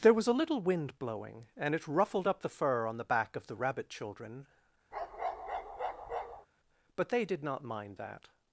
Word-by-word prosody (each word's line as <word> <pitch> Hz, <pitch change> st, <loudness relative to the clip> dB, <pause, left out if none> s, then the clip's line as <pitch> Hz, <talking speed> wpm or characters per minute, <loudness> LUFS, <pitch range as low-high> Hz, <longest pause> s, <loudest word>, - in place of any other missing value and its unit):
There 225 Hz, 0 st, +13 dB
was 225 Hz, 0 st, +3 dB
a 240 Hz, -, +8 dB
little 310 Hz, -1 st, +3 dB
wind 165 Hz, -8 st, +1 dB
blowing, 110 Hz, -2 st, -7 dB
and 150 Hz, +2 st, +2 dB
it 160 Hz, 0 st, -3 dB
ruffled 200 Hz, +5 st, +4 dB
up 195 Hz, -, +3 dB
the -, -, -2 dB
fur 130 Hz, -8 st, +2 dB
on 115 Hz, +1 st, -4 dB
the 115 Hz, -, -4 dB
back 110 Hz, -3 st, +2 dB
of -, -, -6 dB
the -, -, -9 dB
rabbit -, -, -1 dB
children, 115 Hz, +6 st, -10 dB, 2.5 s
but -, -, +1 dB
they 240 Hz, -3 st, +4 dB
did 185 Hz, -7 st, -2 dB
not 135 Hz, -2 st, -3 dB
mind 105 Hz, -4 st, -7 dB
that. -, -, -11 dB
145 Hz, 175 wpm, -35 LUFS, -, 2.5 s, There